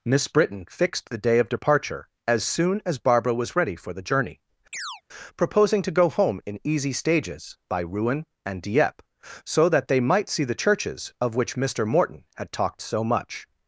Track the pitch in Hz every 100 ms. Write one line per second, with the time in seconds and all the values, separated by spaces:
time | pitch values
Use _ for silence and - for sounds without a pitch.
0 | - 139 - 143 - 101 90 - 180 -
1 | - 113 117 117 117 120 - 147 - 69
2 | - _ - 120 - - 175 202 185 139
3 | 131 120 120 117 117 175 147 85 - 90
4 | 92 135 113 - _ _ _ - - 932
5 | _ - - - 170 208 208 208 185 165
6 | 175 - 180 95 - 101 147 156 135 127
7 | - 165 98 73 - - _ 90 85 101
8 | 117 143 160 _ 98 95 101 120 135 -
9 | _ _ - - - - 170 156 - 131
10 | 123 196 - - 131 117 - 202 - -
11 | - _ 123 113 117 131 131 - 110 151
12 | - 76 _ - 104 - 95 - - 110
13 | 113 117 - - - _